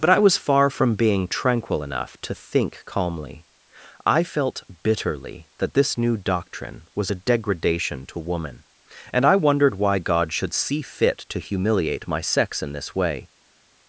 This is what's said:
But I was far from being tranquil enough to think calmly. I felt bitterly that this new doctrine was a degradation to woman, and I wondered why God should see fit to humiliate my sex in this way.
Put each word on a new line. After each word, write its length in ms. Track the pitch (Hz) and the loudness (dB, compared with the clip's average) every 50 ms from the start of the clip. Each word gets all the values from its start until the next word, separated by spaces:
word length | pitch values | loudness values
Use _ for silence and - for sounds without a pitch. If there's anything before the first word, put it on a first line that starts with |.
But 80 | - 165 | 4 4
I 100 | 180 196 | 4 6
was 160 | 214 196 - | 6 4 4
far 360 | - - - 139 139 139 139 | 2 0 2 4 4 4 4
from 240 | - - 139 123 113 | 2 2 2 2 4
being 320 | 104 117 110 104 95 92 | 4 4 4 4 2 0
tranquil 560 | 87 - - - 131 123 120 - - 92 76 73 | -2 -4 -2 0 0 0 0 0 -2 -4 -2 -2
enough 340 | 71 69 62 62 - - - - | -4 -6 -6 -6 -8 -10 -14 -8
to 100 | - 98 | -8 -8
think 500 | - - - - 139 110 78 - - - | -10 -10 0 0 2 2 2 -4 -10 -18
calmly. 600 | - - 101 90 87 85 80 73 65 - 78 - _ _ _ _ _ _ - - - - _ - | -6 -2 -2 0 0 -2 -4 -8 -10 -12 -16 -18 _ _ _ _ _ _ -20 -20 -20 -20 _ 0
I 200 | - 120 156 175 | 2 2 2 0
felt 400 | - - 151 139 131 - - - - 92 _ | 0 -2 -2 -2 -2 -2 -6 -16 -16 -20 _
bitterly 720 | _ 110 110 - - 90 78 69 65 64 52 - 85 _ _ - | _ 0 0 0 -2 -4 -4 -4 -8 -12 -14 -14 -18 _ _ -6
that 160 | 98 80 _ | -6 0 _
this 200 | 139 139 - - | 0 0 0 0
new 220 | - 117 120 117 | -2 0 0 0
doctrine 720 | 107 92 101 92 87 87 _ - - - 55 55 - 80 _ _ | 0 -2 -2 -2 -2 -4 _ -12 -12 -12 -12 -12 -14 -18 _ _
was 160 | 110 101 - | -6 -4 -4
a 120 | 101 90 | -4 -4
degradation 840 | _ - 120 120 107 104 98 82 - 87 82 85 - - 76 67 65 | _ 0 0 0 2 -2 -2 0 2 0 0 0 -2 -6 -6 -8 -10
to 140 | - - 85 | -10 -10 -8
woman, 440 | 80 85 87 85 80 71 62 60 _ _ _ _ _ _ - - - - | -4 -4 -4 -4 -4 -6 -10 -14 _ _ _ _ _ _ -20 -20 -16 -4
and 140 | - 127 127 | -2 2 4
I 100 | 143 185 | 4 4
wondered 380 | 202 156 147 143 143 143 135 101 | 4 4 2 4 4 4 2 2
why 240 | 92 101 98 98 | 2 0 2 2
God 340 | 98 85 - 87 85 85 82 | 0 0 0 2 2 0 -2
should 220 | - - 95 87 - | -2 -4 -4 -4 -4
see 260 | - - - 143 156 | -6 -4 -4 -6 -6
fit 460 | 139 - - - 117 98 - - - | -6 -10 -2 2 2 2 2 0 -10
to 100 | _ - | _ -8
humiliate 680 | 92 - - 101 92 92 107 110 98 82 73 73 - - | -8 -4 -2 -2 0 2 2 2 2 2 0 -2 -4 -4
my 140 | - 80 80 | -4 -4 -4
sex 400 | 80 - - 143 113 - - - | -2 0 0 0 0 0 -4 -8
in 100 | - 71 | -6 -6
this 240 | 71 71 - - - | -6 -8 -10 -6 -2
way. 340 | 95 92 85 76 65 71 _ _ _ _ _ _ _ _ _ _ _ _ | -2 0 0 -2 -4 -10 _ _ _ _ _ _ _ _ _ _ _ _